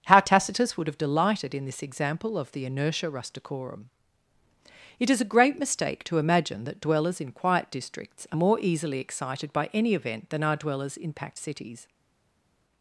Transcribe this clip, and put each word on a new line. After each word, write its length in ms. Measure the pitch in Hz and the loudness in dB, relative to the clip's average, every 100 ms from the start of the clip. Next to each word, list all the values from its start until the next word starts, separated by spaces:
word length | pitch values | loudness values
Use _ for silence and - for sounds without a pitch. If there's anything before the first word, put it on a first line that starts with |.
How 140 | - 196 | 8 8
Tacitus 580 | 196 190 - 196 240 - | 8 4 4 0 0 0
would 100 | 156 | -4
have 100 | 143 | -2
delighted 560 | 147 151 190 208 135 | 0 2 2 0 -4
in 120 | 139 | -6
this 180 | 135 - | -8 -8
example 540 | 143 - 143 165 226 202 | -12 -4 -2 -2 -4 -4
of 140 | 127 | -6
the 140 | 143 | -6
'inertia 420 | 131 135 151 156 170 | -4 0 0 0 -4
rusticorum'! 800 | 135 - 135 - 139 131 - 117 _ _ _ _ _ _ _ - - - _ | -6 -10 -14 -10 -8 -8 -12 -18 _ _ _ _ _ _ _ -20 -20 -20 _
It 140 | 247 | 2
is 100 | 254 | 2
a 40 | |
great 340 | 214 226 262 277 | 4 6 6 4
mistake 440 | 277 - 147 - | -4 -2 -2 -4
to 120 | - 165 | -2 0
imagine 460 | 151 175 160 101 | 4 4 2 -8
that 180 | 123 - | -8 -6
dwellers 400 | 151 156 165 180 | 0 2 0 -4
in 100 | 139 | -10
quiet 400 | - 180 180 - | -4 2 2 0
districts 560 | 135 - - - - - | -10 -10 -12 -14 -18 -6
are 60 | |
more 260 | 160 185 226 | 0 2 2
easily 400 | 190 160 156 135 | 2 0 -2 -4
excited 520 | - - 131 131 147 | -6 -8 -6 -6 -4
by 180 | 147 151 | -2 0
any 200 | 214 233 | 0 2
event 360 | 190 123 110 - | 0 -2 -6 -6
than 140 | 151 | -2
are 120 | 151 151 | 0 0
dwellers 400 | 151 135 139 - | -2 -4 -6 -6
in 180 | 170 | -10
packed 260 | - 151 - | -8 -10 -10
cities. 500 | - 143 110 117 - _ _ _ _ _ _ _ _ _ | -10 -10 -12 -14 -20 _ _ _ _ _ _ _ _ _